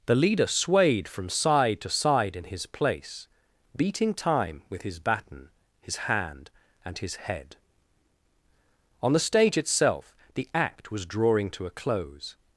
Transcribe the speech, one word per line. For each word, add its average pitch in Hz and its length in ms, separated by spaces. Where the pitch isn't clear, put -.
The 120 80
leader 170 320
swayed 170 600
from 92 220
side 135 520
to - 80
side 123 460
in 87 100
his 92 200
place, - 640
beating 208 380
time 101 560
with 92 140
his 87 160
baton, 80 500
his - 260
hand, 85 440
and 90 120
his - 200
head. 73 400
On 127 100
the 160 140
stage 220 320
itself - 580
the - 180
act - 380
was 101 140
drawing 104 460
to 92 140
a 85 60
close. 80 680